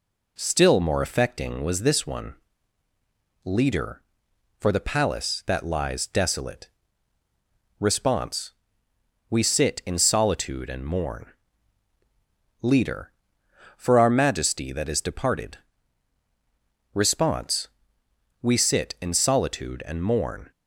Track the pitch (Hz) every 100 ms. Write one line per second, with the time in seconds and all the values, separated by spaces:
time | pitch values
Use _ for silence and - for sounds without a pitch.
0 | _ _ _ - - - 180 113 85 71
1 | 69 - 123 - - - 78 90 123 147
2 | - 127 113 - _ _ _ _ _ _
3 | _ _ _ _ - 101 135 92 55 -
4 | _ _ _ _ _ _ 107 95 - 147
5 | 131 60 - - - 90 82 80 69 65
6 | - 104 90 - 64 58 - _ _ _
7 | _ _ _ _ _ _ _ _ 101 -
8 | 135 117 60 - - _ _ _ _ _
9 | _ _ _ 117 110 - 131 - - 87
10 | - 110 110 85 - 65 64 64 69 90
11 | 78 57 - _ _ _ _ _ _ _
12 | _ _ _ _ _ _ 117 135 92 52
13 | - _ _ _ _ _ - _ - 123
14 | 117 120 143 90 76 - 65 65 76 76
15 | - - 131 98 55 - _ _ _ _
16 | _ _ _ _ _ _ _ _ _ 98
17 | 104 - 160 64 - - - _ _ _
18 | _ _ _ _ 120 123 - 120 67 -
19 | 87 85 - 135 80 - 62 64 - 82
20 | 95 117 67 53 - _